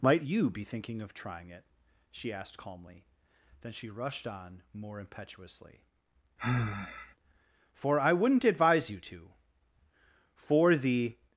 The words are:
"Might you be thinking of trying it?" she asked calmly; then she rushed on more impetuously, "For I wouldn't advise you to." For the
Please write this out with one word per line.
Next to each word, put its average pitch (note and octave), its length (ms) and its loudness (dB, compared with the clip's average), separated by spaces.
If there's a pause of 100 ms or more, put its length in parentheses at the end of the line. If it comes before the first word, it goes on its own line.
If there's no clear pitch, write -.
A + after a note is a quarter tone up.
"Might D3+ 220 6
you D#3+ 260 2
be G2+ 140 -6
thinking A2+ 360 -8
of G#2 140 -12
trying F2 380 -12
it?" F2 120 -20 (460)
she - 240 -8
asked G2 240 -12
calmly; F2+ 480 -16 (580)
then A#2 100 -10
she A2 180 -12
rushed A#2+ 380 -8
on F#2 340 -12 (100)
more G#2 280 -12
impetuously, F#2 840 -16 (1900)
"For D3 280 0
I D3 140 4
wouldn't A#3+ 320 4
advise E3 420 4
you G2+ 120 -8
to." E2+ 340 -16 (1000)
For E3 400 6
the B2 420 0 (180)